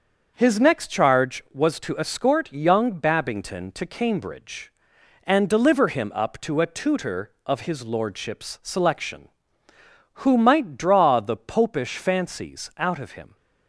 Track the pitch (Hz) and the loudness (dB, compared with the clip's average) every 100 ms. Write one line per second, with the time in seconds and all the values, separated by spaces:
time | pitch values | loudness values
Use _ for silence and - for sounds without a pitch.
0 | _ _ _ - 247 208 285 330 - - | _ _ _ 2 2 6 4 2 -4 2
1 | 147 131 127 - _ 135 160 - - 135 | 4 6 2 -4 _ 0 0 0 -8 -6
2 | 156 - 247 311 - 139 160 190 240 180 | -6 -2 0 0 -2 -2 4 4 2 -2
3 | 156 160 131 104 - 92 92 - 175 - | 0 0 -2 -6 -8 -10 -10 -10 -12 -4
4 | 233 190 95 71 - - - _ _ _ | -2 -2 -6 -12 -16 -18 -18 _ _ _
5 | _ _ - 196 196 214 262 277 196 135 | _ _ 0 2 2 4 4 4 2 0
6 | 104 101 110 - - 151 165 - 294 294 | -4 -4 -4 -6 -4 -2 -2 -2 -2 -2
7 | 127 90 104 _ - 139 - 151 113 113 | -2 -6 -8 _ -4 -4 -4 -8 -4 -4
8 | 110 - - 104 - - - 185 175 143 | -4 -6 -10 -10 -12 -14 -8 0 0 0
9 | - - 71 _ _ _ _ _ _ _ | -10 -12 -20 _ _ _ _ _ _ _
10 | _ - 269 247 226 311 214 131 170 196 | _ -4 2 4 6 4 0 -4 2 6
11 | 160 123 104 110 - - 233 147 123 - | 6 4 0 -6 -2 0 0 -2 -6 -4
12 | - 185 175 - 80 67 - - 175 165 | -2 -2 -4 -8 -12 -12 -16 -6 -4 -4
13 | 123 - 90 _ _ _ | -10 -14 -20 _ _ _